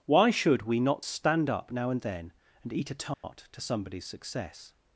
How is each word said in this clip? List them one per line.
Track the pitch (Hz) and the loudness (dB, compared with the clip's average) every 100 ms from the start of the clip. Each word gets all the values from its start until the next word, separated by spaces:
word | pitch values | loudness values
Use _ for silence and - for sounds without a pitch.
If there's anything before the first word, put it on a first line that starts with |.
Why | - 151 233 | 6 6 6
should | - 170 123 | 4 4 4
we | 107 117 | 4 2
not | 131 - | 2 0
stand | - - 156 165 143 | -4 -2 0 2 0
up | 101 - | -2 -4
now | 123 123 | -4 -2
and | 127 | -2
then | 113 90 85 _ _ _ | -4 -6 -10 _ _ _
and | 120 | -6
eat | 113 135 | -6 -6
a | |
tart | 135 - 143 85 - - | -8 -8 -8 -10 -14 -20
to | - | -14
somebody's | - 117 95 90 | -4 -4 -4 -10
success? | - - - 135 85 - - _ _ | -12 -14 -10 -8 -10 -14 -20 _ _